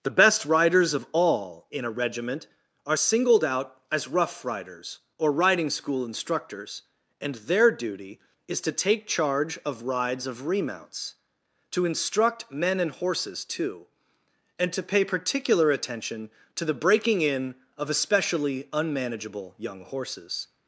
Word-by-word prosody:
The - - -2
best 215 -3 +7
riders 165 0 +5
of 140 - -2
all 100 - +1
in 140 - -5
a 120 - -3
regiment 120 +4 -4 0.4
are 155 - +3
singled 225 +6 +5
out 130 -2 -2
as 155 -2 -1
"rough - - -1
riders" - - -8 0.2
or 150 -1 +2
riding 170 0 +3
school 130 -3 -2
instructors, 115 -2 -6 0.4
and 140 -3 -5
their 185 - +5
duty 100 - -8 0.3
is - - -2
to - - -2
take 210 +2 +1
charge 150 -3 0
of 125 -6 -6
rides 125 0 -2
of 130 +1 -8
remounts, 195 +4 -4 0.6
to 180 -1 +1
instruct 215 +8 +1
men 180 +7 0
and 170 -3 0
horses 180 +4 -3
too, - - -5 0.7
and 180 -1 0
to 190 - -2
pay 195 +2 +3
particular 185 - +2
attention 115 -5 -3 0.3
to 170 - -2
the 155 -1 0
breaking 210 +3 +3
in 130 -3 0 0.2
of 150 0 -4
especially 150 -4 +1
unmanageable 115 - -4
young 95 -1 -9
horses. 130 +5 -6
150 Hz, 140 wpm, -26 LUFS, 130-180 Hz, 0.7 s, best